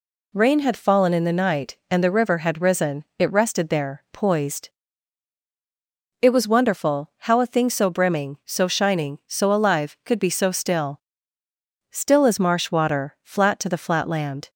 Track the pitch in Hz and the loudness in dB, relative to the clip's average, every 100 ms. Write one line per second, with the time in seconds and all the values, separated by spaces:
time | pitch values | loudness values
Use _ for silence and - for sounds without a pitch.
0 | _ _ _ 196 240 302 277 - - 196 | _ _ _ 0 2 2 0 -2 2 4
1 | 180 175 170 175 190 147 131 - _ 180 | 4 2 0 0 0 -2 -6 -16 _ 0
2 | 180 208 226 170 165 160 180 180 151 143 | 2 2 0 0 -2 0 0 2 -2 -4
3 | - - 175 196 226 - 160 151 139 139 | -12 -2 0 2 0 -2 -2 -2 -4 -10
4 | _ - 202 165 143 - - _ _ _ | _ -4 0 0 -2 -8 -14 _ _ _
5 | _ _ _ _ _ _ _ _ _ _ | _ _ _ _ _ _ _ _ _ _
6 | _ _ 247 247 220 226 247 185 156 143 | _ _ 4 4 2 2 2 0 -2 -4
7 | 151 _ - 233 247 240 247 - 196 170 | -8 _ 0 0 2 0 0 0 -2 0
8 | 180 160 139 143 - - 180 - 202 185 | 0 0 -4 -12 -10 -2 -2 0 0 0
9 | 143 143 _ - 196 208 214 170 202 - | -4 -10 _ -2 0 2 2 0 -4 -10
10 | - 226 185 - 190 185 - 170 139 143 | -4 -2 -2 -2 -2 -2 -2 -2 -4 -10
11 | _ _ _ _ _ _ _ _ _ - | _ _ _ _ _ _ _ _ _ -10
12 | - 285 269 202 180 175 - 165 156 143 | 2 4 4 2 0 0 0 -2 0 -2
13 | 139 _ _ - 202 202 180 175 - 165 | -6 _ _ 0 0 0 -6 -6 -2 -2
14 | - 160 147 139 - | -2 -4 -6 -8 -12